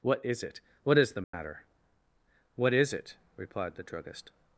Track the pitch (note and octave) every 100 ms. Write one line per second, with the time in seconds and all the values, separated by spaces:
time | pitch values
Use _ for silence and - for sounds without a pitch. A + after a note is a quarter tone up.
0 | B2 C3+ B2 A#2+ - - _ _ C#3 D3
1 | C3 G2+ F#2 E2+ D#2 D#2 _ _ _ _
2 | _ _ _ _ _ - B2 B2 C#3 F#2+
3 | - - _ - F#2+ G#2 F2+ D#2+ - E2+
4 | D#2+ - - _ _